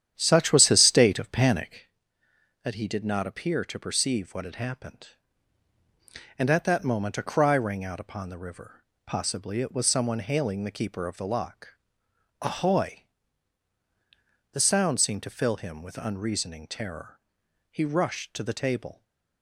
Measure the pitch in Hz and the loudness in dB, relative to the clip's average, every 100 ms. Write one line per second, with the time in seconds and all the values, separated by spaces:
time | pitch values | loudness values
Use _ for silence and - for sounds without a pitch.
0 | _ - - 165 - 147 - 104 - - | _ -4 4 6 6 6 8 8 8 8
1 | 117 - - - 131 85 - - _ _ | 6 4 -4 2 4 2 -4 -16 _ _
2 | _ _ _ _ _ _ 127 101 104 107 | _ _ _ _ _ _ -10 -6 -4 -4
3 | 104 101 98 - 170 156 - - 92 - | -2 -2 -4 -6 -4 -4 -4 -8 -4 -2
4 | 135 120 87 95 90 85 123 127 - - | 0 -2 -4 -10 -10 -8 -8 -8 -14 -18
5 | - _ _ _ _ _ _ _ _ _ | -20 _ _ _ _ _ _ _ _ _
6 | _ - - - 131 165 - 175 131 110 | _ -20 -20 -2 2 2 2 0 0 0
7 | 104 107 - - 147 143 107 98 95 90 | -2 -6 -2 2 4 4 0 -4 -6 -8
8 | - 101 92 90 90 - - - _ _ | -10 -12 -10 -10 -12 -14 -18 -20 _ _
9 | - 95 - 98 98 107 127 - 120 135 | -6 -4 -4 -6 -6 -4 -4 -2 0 0
10 | 120 113 107 143 123 98 101 - 104 - | 0 -4 -2 -2 0 -2 -6 -4 -6 -4
11 | 87 - 98 117 78 - - _ _ _ | -8 -6 -4 -4 -4 -12 -20 _ _ _
12 | _ _ _ _ - - 180 190 98 - | _ _ _ _ -6 0 2 2 0 -8
13 | _ _ _ _ _ _ _ _ _ _ | _ _ _ _ _ _ _ _ _ _
14 | _ _ _ _ _ 139 - 202 185 120 | _ _ _ _ _ 0 2 4 2 2
15 | - 101 - - 123 107 90 78 90 - | 0 0 -8 -2 0 0 -6 -10 -12 -8
16 | 113 95 110 98 98 80 80 - 104 80 | -6 -4 -4 -4 -4 -10 -12 -8 -8 -8
17 | 80 _ _ _ _ _ _ - 151 151 | -12 _ _ _ _ _ _ -4 0 0
18 | 156 - - - 107 - 135 123 - - | 0 -4 -10 -6 -6 -2 -2 -2 -6 -18
19 | _ _ _ _ | _ _ _ _